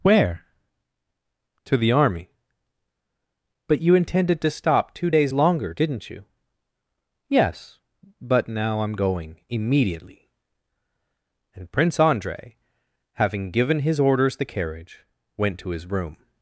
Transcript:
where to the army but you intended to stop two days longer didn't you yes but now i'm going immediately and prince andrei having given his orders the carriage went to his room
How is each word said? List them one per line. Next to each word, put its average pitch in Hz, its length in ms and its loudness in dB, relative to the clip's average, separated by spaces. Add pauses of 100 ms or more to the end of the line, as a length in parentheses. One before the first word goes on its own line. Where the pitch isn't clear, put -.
where 147 440 4 (1200)
to 139 120 0
the 113 140 4
army 120 420 2 (1300)
but 151 140 2
you 170 120 4
intended 180 480 2
to 160 80 0
stop 143 440 0
two 175 180 -4
days 147 240 2
longer 139 420 0
didn't 147 340 -2
you 90 180 -16 (1000)
yes - 520 0 (400)
but 123 280 0
now 110 340 -2
i'm 107 120 -4
going 90 540 -4
immediately 113 840 -2 (1200)
and 90 180 -16
prince 160 260 0
andrei 120 580 -2 (580)
having 98 360 -2
given 123 300 0
his 151 180 0
orders 135 380 2
the 135 100 -6
carriage 80 580 -8 (320)
went 101 240 -2
to 95 100 -8
his 85 180 -6
room 90 280 -4 (260)